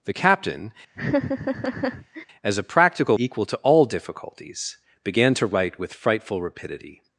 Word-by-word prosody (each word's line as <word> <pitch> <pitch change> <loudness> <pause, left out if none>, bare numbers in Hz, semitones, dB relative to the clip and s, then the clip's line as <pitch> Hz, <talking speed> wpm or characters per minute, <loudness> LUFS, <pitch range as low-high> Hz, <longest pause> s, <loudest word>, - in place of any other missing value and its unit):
The - - -4
captain, 195 +1 +1 1.7
as 100 -1 -1
a 105 - -3
practical 170 -3 +4
equal 125 -3 -2
to - - -5
all 150 +3 +7
difficulties, 125 - -9 0.2
began 130 +3 +3
to 120 - +1
write 95 -4 -1
with - - -8
frightful 110 -3 -2
rapidity. 90 -1 -11
125 Hz, 125 wpm, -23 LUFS, 105-155 Hz, 1.7 s, all